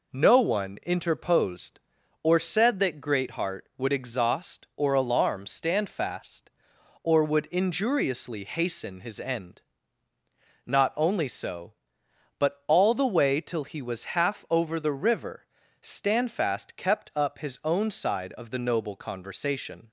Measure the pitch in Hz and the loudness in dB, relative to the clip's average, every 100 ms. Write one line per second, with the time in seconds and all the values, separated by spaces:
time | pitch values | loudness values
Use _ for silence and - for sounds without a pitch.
0 | _ 131 165 254 180 107 98 101 165 180 | _ 4 6 6 6 0 -2 -8 -2 -2
1 | 170 156 - 170 101 87 - _ _ _ | 0 -2 2 2 2 -4 -14 _ _ _
2 | _ _ 160 165 - 214 233 196 190 156 | _ _ 2 4 4 2 2 2 -4 -2
3 | 143 139 131 - 98 95 _ - 135 139 | -2 0 0 -4 -4 -6 _ -4 -2 0
4 | 127 120 120 143 - - - - 147 139 | -2 0 0 0 -4 -12 -12 -2 2 2
5 | 127 123 170 101 101 - 165 190 208 - | 2 2 2 -2 -6 -6 -2 -2 -2 -4
6 | 101 92 - - _ _ _ _ _ _ | -4 -6 -12 -18 _ _ _ _ _ _
7 | 165 160 156 151 147 180 185 170 214 285 | 2 4 4 0 0 -2 -2 -2 -2 0
8 | 160 123 - 107 98 165 170 - 104 92 | 0 -2 -6 -8 -6 -4 -2 -2 -6 -8
9 | 117 107 107 120 90 - _ _ _ _ | -10 -8 -6 -6 -8 -18 _ _ _ _
10 | _ _ _ _ _ _ - 139 131 - | _ _ _ _ _ _ 0 2 2 2
11 | 160 202 135 - 110 87 90 _ _ _ | 0 2 -2 -2 -4 -6 -12 _ _ _
12 | _ _ _ _ 143 - - 165 208 226 | _ _ _ _ -2 0 2 4 4 4
13 | 269 180 139 143 - 170 135 156 120 117 | 2 4 4 2 0 -6 -4 -6 -4 -6
14 | - 175 175 - - 165 165 160 151 139 | -4 0 0 -2 0 0 2 -2 -2 0
15 | 196 196 104 87 _ _ _ _ - - | 0 0 -4 -10 _ _ _ _ -8 -4
16 | 202 220 247 - 202 196 - - 185 214 | 0 0 0 0 0 0 -6 -4 0 0
17 | - 151 147 - 143 - 156 180 214 - | 0 -2 -2 -2 -8 -4 -2 0 0 -2
18 | 123 98 92 - 117 123 123 117 104 98 | -2 -4 -6 -10 -8 -4 0 0 0 -8
19 | - 95 92 - 143 139 - 87 110 | -8 -8 -8 -4 -4 -4 -6 -12 -16